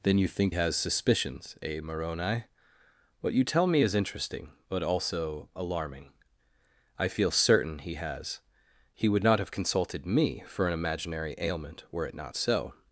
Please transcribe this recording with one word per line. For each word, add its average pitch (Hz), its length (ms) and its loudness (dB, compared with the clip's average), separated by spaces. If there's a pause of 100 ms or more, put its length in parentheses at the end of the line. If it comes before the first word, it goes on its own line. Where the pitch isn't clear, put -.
"Then 98 140 6
you 95 100 4
think 92 280 2
has 85 220 2
suspicions - 840 0
eh, 78 200 -4
Moroni? 82 600 -2 (760)
What - 140 -2
you 131 100 4
tell 170 220 2
me 160 160 4
is 101 120 2
interesting, - 560 -2 (180)
but 92 140 -2
also 80 720 -2
alarming." 78 580 -6 (880)
"I 92 100 0
feel 95 240 2
certain 78 480 4
he 85 160 -6
has. 78 440 -8 (540)
He 110 140 2
would 101 140 4
not 110 160 6
have 98 120 -4
consulted 90 560 -2
me 107 400 2
for 92 200 0
an 87 60 0
imaginary 80 680 -4
ailment 82 520 -4
were 82 160 -2
it - 80 -8
not 71 220 -8
so." 98 380 0 (160)